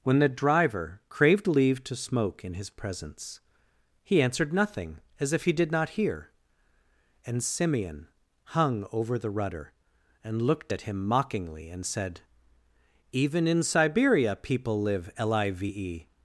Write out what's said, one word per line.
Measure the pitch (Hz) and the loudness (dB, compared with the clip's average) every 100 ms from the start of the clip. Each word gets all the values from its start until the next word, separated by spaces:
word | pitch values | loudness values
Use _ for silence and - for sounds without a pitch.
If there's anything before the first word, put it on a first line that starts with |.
When | 131 139 | 4 4
the | 147 | 4
driver | 123 143 160 160 104 80 90 _ | 2 2 4 2 -2 -8 -12 _
craved | - 147 202 202 | 4 6 6 4
leave | 143 135 131 | 4 4 2
to | - | -4
smoke | 123 - 123 101 - | -10 -2 -2 -2 -4
in | 95 | -10
his | 87 104 | -10 -10
presence, | - 104 90 78 - - - _ _ _ _ _ _ | -10 -8 -8 -10 -14 -16 -16 _ _ _ _ _ _
he | _ 185 | _ 4
answered | 127 127 151 | 4 0 -2
nothing, | 180 208 - 82 78 _ _ | 0 -2 -2 -10 -12 _ _
as | 139 | -2
if | 160 | 0
he | 180 | 0
did | 156 160 | 2 0
not | 160 160 | 0 -2
hear. | - 196 78 - _ _ _ _ _ _ _ _ _ | -2 -2 -2 -12 _ _ _ _ _ _ _ _ _
And | - 120 | -6 -4
Simeon | - - 170 135 90 76 78 _ _ _ | -4 -2 0 0 -2 -8 -16 _ _ _
hung | - 160 151 113 101 | -4 0 0 0 -4
over | 110 113 123 | -4 -2 -2
the | 110 | -2
rudder | 101 98 85 71 _ _ _ _ _ | -2 -4 -6 -12 _ _ _ _ _
and | 110 110 | -6 -2
looked | 120 160 - | 0 0 -2
at | 95 | -6
him | - 98 | -4 -4
mockingly | 98 123 139 107 85 78 80 | 2 0 0 -6 -6 -10 -12
and | 90 | -10
said: | 90 - 92 87 _ _ _ _ _ _ _ _ _ | -6 -4 -6 -8 _ _ _ _ _ _ _ _ _
"Even | 127 143 170 165 | -2 0 2 2
in | 170 | 2
Siberia | 160 170 156 170 277 190 113 98 | 2 4 4 4 4 4 2 0
people | - 127 117 107 | -2 -2 0 0
live. | 104 98 87 - | 0 0 -4 -4
L | 110 | 0
i | 110 101 | 2 0
v | 92 | -2
e!" | 98 101 95 85 - _ | -6 -4 -8 -8 -14 _